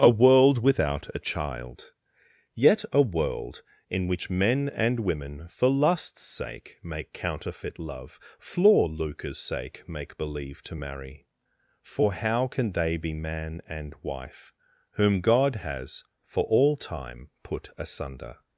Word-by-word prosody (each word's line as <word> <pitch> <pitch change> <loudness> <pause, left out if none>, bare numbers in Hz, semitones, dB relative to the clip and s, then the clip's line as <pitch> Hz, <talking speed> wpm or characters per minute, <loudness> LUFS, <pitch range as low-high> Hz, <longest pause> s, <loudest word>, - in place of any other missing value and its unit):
A - - +12
world 130 +3 +8
without 95 - +2
a - - -4
child! 60 -4 -5 0.6
Yet - - +6
a 145 +1 +6
world 85 - -3 0.3
in 90 0 -2
which 90 +1 -3
men 115 +10 +2
and 115 +1 +1
women, 75 -5 -4
for 125 +8 +2
lust's 150 +6 +1
sake, - - -8
make 80 -2 -7
counterfeit - - -5
love; 65 -5 -9 0.2
for 200 - +5
lucre's 80 -1 -5
sake - - -4
make - - -9
believe 75 -2 -6
to - - -8
marry 70 -2 -9 0.6
for 105 - +1
how 115 +8 0
can 120 -5 -2
they 85 -1 0
be 80 -1 -5
man 80 +1 -6
and 75 -2 -8
wife, 65 -1 -9 0.4
whom 100 -2 +3
God 115 +2 +4
has 70 -6 -6 0.2
for - - -1
all 145 +6 +4
time 65 - -9 0.2
put - - -7
asunder 65 -2 -8
85 Hz, 135 wpm, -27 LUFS, 75-120 Hz, 0.6 s, A